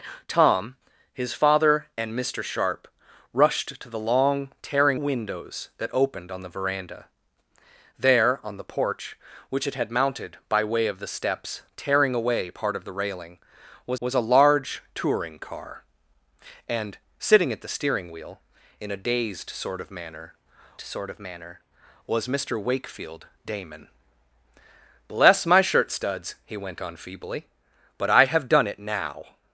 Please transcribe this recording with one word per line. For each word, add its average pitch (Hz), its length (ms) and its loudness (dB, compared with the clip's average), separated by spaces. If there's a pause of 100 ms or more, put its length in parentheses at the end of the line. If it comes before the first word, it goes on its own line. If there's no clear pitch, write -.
(260)
Tom, 120 480 4 (380)
his 123 200 -4
father 151 540 4 (100)
and 113 180 -4
Mister 120 280 -4
Sharp 95 440 -2 (460)
rushed 139 480 4
to 123 80 -14
the 113 100 -4
long, 135 500 2 (140)
tearing 139 380 2
windows 113 800 -4
that - 160 -6
opened 120 380 0
on 92 100 -8
the 90 80 -10
veranda. 95 560 -6 (920)
There, 123 480 4
on 104 120 -8
the 95 80 -12
porch, - 520 -4 (320)
which 135 180 -2
it 139 80 -4
had 120 160 -4
mounted 120 460 -2 (120)
by 107 140 2
way 113 240 0
of 95 120 -4
the 98 80 -8
steps, - 560 -6 (140)
tearing 143 380 2
away 113 360 0
part 101 260 -4
of 95 80 -8
the 98 80 -10
railing, 92 460 -6 (480)
was 127 140 -2
was 123 140 -2
a 127 80 4
large 135 640 4 (100)
touring 90 460 -2
car; - 440 -12 (840)
and, 110 300 -4 (200)
sitting 185 340 4
at 104 100 -6
the - 60 -14
steering 104 440 -4
wheel, 82 280 -12 (400)
in 104 120 -6
a 98 60 -4
dazed 117 520 -2
sort 92 320 -6
of 85 100 -10
manner 82 440 -12 (460)
sort 98 300 -8
of 92 100 -12
manner, 87 420 -14 (440)
was 110 200 0
Mister 127 320 -2
Wakefield 98 680 -4 (180)
Damon. 82 440 -10 (1200)
"Bless 143 360 4
my 180 160 6
shirt 139 300 2
studs!" 95 460 -6 (100)
he 110 100 -8
went 95 240 -8
on 87 160 -8
feebly. 95 500 -10 (520)
"But 98 100 0
I 120 160 8
have 139 240 2
done 139 180 6
it 101 120 -6
now!" 95 480 -6 (260)